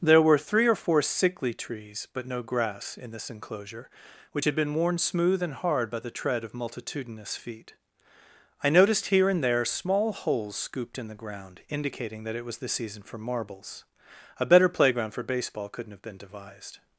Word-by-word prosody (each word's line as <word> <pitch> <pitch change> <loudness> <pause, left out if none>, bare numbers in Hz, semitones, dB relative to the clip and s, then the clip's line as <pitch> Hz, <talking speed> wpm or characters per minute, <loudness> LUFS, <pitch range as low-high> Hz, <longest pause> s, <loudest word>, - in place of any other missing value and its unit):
There 160 0 +9
were 155 -2 +7
three 215 +8 +3
or 230 - +7
four 165 -7 +2
sickly 175 -5 +1
trees, 110 -2 -8
but 130 -1 -6
no 125 -1 -4
grass, 115 -4 -3
in 125 -3 -12
this 115 - -8
enclosure, 110 +1 -11 0.4
which 145 0 -2
had 150 - +3
been 150 -1 0
worn 170 +1 +1
smooth 180 +2 +2
and 170 -5 -2
hard 135 -9 -1
by 115 - -4
the 120 0 -8
tread 120 -2 -2
of 115 - -10
multitudinous 120 -1 -7
feet. 115 -1 -12 0.9
I 145 - +4
noticed 195 +5 +6
here 190 -1 +5
and 180 -7 +1
there 120 -1 +2
small 195 - +1
holes 105 - -3
scooped 130 0 -5
in 115 - -8
the 110 - -11
ground, 100 -4 -12
indicating 125 -7 -5
that 110 0 -4
it 120 0 -6
was 120 -1 -7
the 125 - -8
season 110 -4 -3
for 110 - -12
marbles. 110 -4 -7 0.5
A - - 0
better 180 +1 +9
playground 125 -10 +3
for 120 - -6
baseball 120 -5 -4
couldn't 110 -1 -10
have 100 - -19
been 110 -4 -11
devised. 100 0 -14
120 Hz, 190 wpm, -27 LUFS, 110-155 Hz, 0.9 s, There